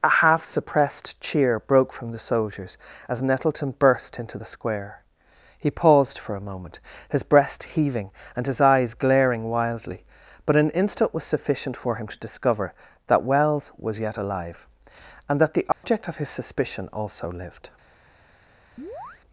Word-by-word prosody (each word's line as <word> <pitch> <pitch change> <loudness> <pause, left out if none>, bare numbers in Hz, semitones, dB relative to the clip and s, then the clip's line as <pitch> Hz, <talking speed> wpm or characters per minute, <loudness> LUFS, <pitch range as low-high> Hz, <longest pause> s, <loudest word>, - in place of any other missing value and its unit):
A - - +6
half 160 0 +6
suppressed 145 -3 0
cheer 125 -7 +1
broke 130 +1 +3
from 115 -2 -10
the 115 - -9
soldiers, 105 -5 -3 0.3
as 125 0 -3
Nettleton 135 +2 -1
burst 130 -2 +2
into 115 -3 -7
the 110 +2 -10
square. 105 -2 -4 0.6
He 150 - -2
paused 145 -5 +5
for 105 - -8
a 100 +1 -10
moment, 90 -3 -13 0.3
his - - -1
breast 145 -1 +4
heaving, 125 - -3 0.2
and 125 +1 -4
his 135 0 0
eyes 130 -4 +5
glaring 130 -2 +2
wildly. 115 0 -4 0.4
But 150 - +3
an 150 0 +4
instant 200 +6 +2
was 160 - -2
sufficient 140 -3 -1
for 120 -2 -3
him 110 -2 -10
to - - -11
discover - - 0 0.3
that - - +4
Wells 145 +3 +1
was 110 0 -6
yet 110 +1 -5
alive, 95 -5 -7 0.6
and 145 0 0
that 160 0 +3
the - - 0
object 220 -5 -1
of 170 - -9
his 150 -4 -1
suspicion - - -1
also 105 -5 -3
lived. 90 0 -14
130 Hz, 155 wpm, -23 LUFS, 110-145 Hz, 0.6 s, A